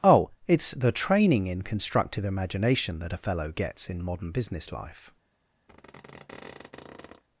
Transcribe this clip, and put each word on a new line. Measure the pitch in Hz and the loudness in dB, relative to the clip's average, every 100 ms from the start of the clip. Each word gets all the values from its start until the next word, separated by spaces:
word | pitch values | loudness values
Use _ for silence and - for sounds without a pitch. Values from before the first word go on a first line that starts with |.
"Oh, | 196 131 80 - - | 8 8 6 -8 0
it's | 170 - | 2 2
the | 147 123 | 2 2
training | - - 196 208 120 | 2 2 4 6 4
in | 92 90 | 2 -6
constructive | - 104 - 117 - - | -4 -2 2 0 0 -4
imagination | 101 95 92 95 117 131 - 82 | -4 -2 -4 0 2 2 0 -4
that | 85 | -6
a | 92 | -6
fellow | - 90 78 | -4 -4 -4
gets | 80 92 - - | -4 -6 -4 -8
in | 87 | -6
modern | 90 90 87 | -6 -6 -6
business | 123 117 85 - | -6 -6 -6 -8
life." | 62 - - - _ _ _ _ _ _ - - - - 50 - - - - - - - - - - _ _ | -10 -12 -16 -20 _ _ _ _ _ _ -20 -20 -20 -20 -20 -20 -18 -18 -18 -20 -20 -20 -20 -20 -20 _ _